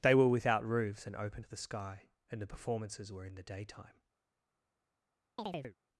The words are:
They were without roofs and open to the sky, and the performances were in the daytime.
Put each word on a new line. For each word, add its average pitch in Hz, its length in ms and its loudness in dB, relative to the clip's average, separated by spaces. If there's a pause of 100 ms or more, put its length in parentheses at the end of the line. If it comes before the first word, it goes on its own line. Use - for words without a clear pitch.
They 131 140 8
were 131 120 10
without 117 380 4
roofs 110 400 -2
and 101 100 -8
open 107 280 -6
to 110 100 -14
the - 80 -14
sky, 98 520 -10 (220)
and 110 120 -8
the 98 40 -6
performances 107 640 -6
were 95 140 -10
in 95 100 -12
the 95 80 -14
daytime. - 600 -12 (2000)